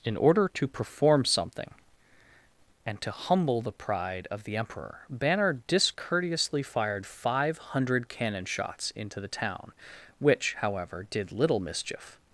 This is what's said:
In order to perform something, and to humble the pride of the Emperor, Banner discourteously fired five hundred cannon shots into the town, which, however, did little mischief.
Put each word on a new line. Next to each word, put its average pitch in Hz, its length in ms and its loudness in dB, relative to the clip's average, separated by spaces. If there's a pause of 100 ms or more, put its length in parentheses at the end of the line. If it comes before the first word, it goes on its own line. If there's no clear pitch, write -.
In 110 140 -2
order 180 380 6
to 139 120 0
perform 143 580 4
something, - 440 -2 (1160)
and 107 140 -6
to 107 100 -4
humble 151 500 2
the 110 100 -4
pride 92 600 -4
of 104 140 -8
the 107 120 -4
Emperor, 87 520 -6
Banner 151 580 0
discourteously 170 960 0
fired 104 440 -2
five 143 500 0 (140)
hundred 127 400 0
cannon 101 340 -4
shots - 500 -6
into 104 260 -8
the 101 80 -8
town, - 440 -4 (460)
which, - 380 4
however, 95 520 -2
did 101 220 -2
little 113 300 4
mischief. - 560 -6 (160)